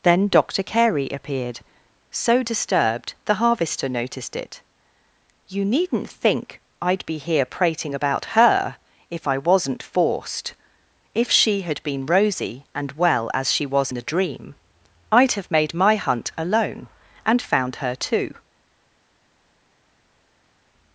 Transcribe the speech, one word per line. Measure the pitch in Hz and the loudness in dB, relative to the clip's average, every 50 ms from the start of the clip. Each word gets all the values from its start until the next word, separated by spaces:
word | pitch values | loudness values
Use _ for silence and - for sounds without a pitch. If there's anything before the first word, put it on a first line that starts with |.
| - | 4
Then | 180 170 180 202 | 4 4 4 2
Doctor | 202 - 160 - - - - 190 | 4 4 2 2 2 -4 -6 -6
Carey | - - 226 233 233 185 143 139 - | -2 0 2 2 2 2 0 -4 -4
appeared | - 139 - - 139 131 123 123 120 - - _ _ _ _ _ _ _ _ _ | -6 -10 -6 -6 -4 -4 -4 -6 -8 -10 -16 _ _ _ _ _ _ _ _ _
so | - - - - 233 254 247 | -10 -4 0 2 2 2 2
disturbed | - 226 - - - 196 165 131 113 113 123 - - - _ _ | -2 -4 -6 -2 0 2 2 2 2 0 -2 -8 -12 -14 _ _
the | - 208 | -2 0
Harvester | 185 233 233 240 - 170 - - - - | 2 2 2 2 2 -2 -4 -2 -4 -4
noticed | 131 127 123 117 127 - 131 120 - - | -2 -2 -2 -4 -4 -8 -12 -12 -8 -8
it. | - - - - - _ _ _ _ _ _ _ _ _ _ _ _ _ _ _ _ _ | -10 -10 -10 -16 -20 _ _ _ _ _ _ _ _ _ _ _ _ _ _ _ _ _
"You | - 185 196 196 | -8 -4 -2 0
needn't | 196 226 302 359 - 262 190 - - | 0 0 0 0 0 -2 -4 -4 -6
think | - _ - 220 170 123 - - - - _ _ _ _ | -12 _ 0 2 2 2 -4 -10 -18 -20 _ _ _ _
I'd | 175 180 190 190 - | 0 0 0 0 -2
be | - 165 151 | -8 -8 -6
here | 135 170 165 147 127 | -2 0 0 0 0
prating | - - - 185 170 160 - - 151 139 | 0 0 0 0 0 0 -2 -6 -6 -2
about | 135 147 143 139 - - - - | 0 0 0 0 0 -4 0 4
her | 220 240 220 131 92 - 123 131 _ _ _ _ _ _ _ | 6 6 6 6 2 0 -4 -8 _ _ _ _ _ _ _
if | 170 165 - | -10 -4 -2
I | 147 135 | 0 -2
wasn't | 135 139 165 185 185 - 139 127 - - | 0 2 2 2 2 2 -2 -6 -6 -8
FORCED. | - - 180 170 135 101 71 - - - - - - - _ _ _ _ _ _ _ _ _ _ _ _ | -4 0 0 2 2 0 -4 -6 -10 -12 -10 -10 -12 -14 _ _ _ _ _ _ _ _ _ _ _ _
If | 220 247 - | -2 0 2
she | - - - 226 202 196 | 2 2 2 2 0 -2
had | 180 175 151 - _ | -2 -4 -6 -4 _
been | 151 139 135 135 | -4 -4 -4 0
rosy | 135 170 196 214 214 - - 113 95 117 135 - _ _ | 2 4 4 4 4 0 -2 -6 -6 -6 -10 -16 _ _
and | 143 143 135 139 | -6 -6 -6 -2
well | 151 175 170 139 117 113 - - | 2 2 2 4 2 0 -2 -2
as | 131 135 - - | -2 -2 -2 -2
she | - 147 | -2 -2
was | 135 135 139 139 - 127 | 0 0 0 0 0 -4
the | 120 | -6
dream, | 120 - 156 180 190 165 - - - - - _ _ _ _ _ _ _ _ _ _ _ | -6 -2 -2 -2 -2 -2 -4 -10 -14 -16 -18 _ _ _ _ _ _ _ _ _ _ _
I'd | 214 240 269 254 | 6 6 6 4
have | - 208 180 - | 2 -4 -4 0
made | 165 156 156 147 - | 0 0 0 0 0
my | 170 185 208 214 | 2 4 4 4
hunt | 202 - 147 127 117 - - - | 2 0 -2 -2 -2 -4 -8 -8
alone | - 160 175 202 226 208 131 - - - - _ _ _ _ _ - _ | -6 -4 0 0 0 0 -2 -6 -10 -14 -16 _ _ _ _ _ -4 _
and | - 240 240 | 0 0 0
found | - - 160 135 127 127 127 | 0 0 0 0 0 -2 -4
her, | - 143 123 127 | -4 -4 -4 -4
too. | - - - 240 196 139 - - - _ _ _ _ _ _ _ _ _ _ _ _ _ _ _ _ _ _ _ _ _ _ _ _ _ _ _ _ _ _ _ _ _ _ _ _ _ _ _ _ _ _ _ _ _ _ _ _ _ _ | -4 -4 -2 0 0 0 -2 -8 -16 _ _ _ _ _ _ _ _ _ _ _ _ _ _ _ _ _ _ _ _ _ _ _ _ _ _ _ _ _ _ _ _ _ _ _ _ _ _ _ _ _ _ _ _ _ _ _ _ _ _